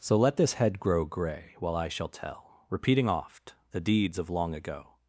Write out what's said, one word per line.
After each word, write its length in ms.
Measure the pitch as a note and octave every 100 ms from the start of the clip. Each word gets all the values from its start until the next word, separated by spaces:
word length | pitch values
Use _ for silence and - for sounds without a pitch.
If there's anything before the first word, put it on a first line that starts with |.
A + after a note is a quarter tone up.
So 140 | - G#2+
let 200 | B2+ -
this 180 | D#3+
head 260 | - A2+ F#2+
grow 240 | F#2+ E2+
gray, 520 | D2+ - E2 D2+ - -
while 160 | F2 E2
I 120 | E2
shall 200 | - D#2+
tell, 560 | - D#2+ - - _ _
Repeating 360 | F#2 - C3 A#2+
oft, 480 | E2 C#2 - - _ _
the 100 | F#2+
deeds 360 | E2+ G#2+ F#2+ F2
of 120 | E2+
long 240 | F2 E2+
ago! 400 | D#2 - C#2+ - _